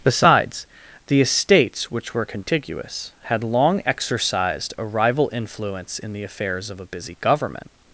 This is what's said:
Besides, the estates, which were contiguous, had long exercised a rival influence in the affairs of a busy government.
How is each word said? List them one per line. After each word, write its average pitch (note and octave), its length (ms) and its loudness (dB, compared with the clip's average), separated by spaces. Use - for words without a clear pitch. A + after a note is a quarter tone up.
Besides, - 600 4
the C#3 140 4
estates, - 680 4
which - 220 -6
were A2+ 120 0
contiguous, - 880 -6
had A2+ 200 0
long C3 420 2
exercised F#2 920 -2
a A2+ 80 -6
rival A#2 480 2
influence G2+ 680 -6
in G#2+ 140 -8
the G#2 100 -6
affairs G2 460 -6
of F#2+ 100 -12
a F2+ 60 -10
busy E2+ 340 -12
government. A#2+ 500 0